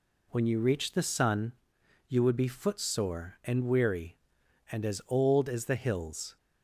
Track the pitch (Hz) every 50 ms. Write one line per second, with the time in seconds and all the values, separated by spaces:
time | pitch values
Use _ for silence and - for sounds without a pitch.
0 | _ _ _ _ _ _ - 123 117 117 113 113 113 127 139 143 - - - 185
1 | - - - - 131 113 107 104 110 117 - _ _ _ _ _ _ _ _ _
2 | _ _ 127 123 120 127 123 117 131 127 123 - - 202 202 - - - - -
3 | 104 92 85 85 82 90 - _ - - 123 127 123 123 127 127 123 110 95 85
4 | 82 85 - _ _ _ _ _ _ _ _ _ _ - - 110 104 107 101 -
5 | - - 127 131 135 135 139 139 131 139 123 117 - - 131 123 - 131 101 90
6 | 82 78 80 - - - - _ _ _ _ _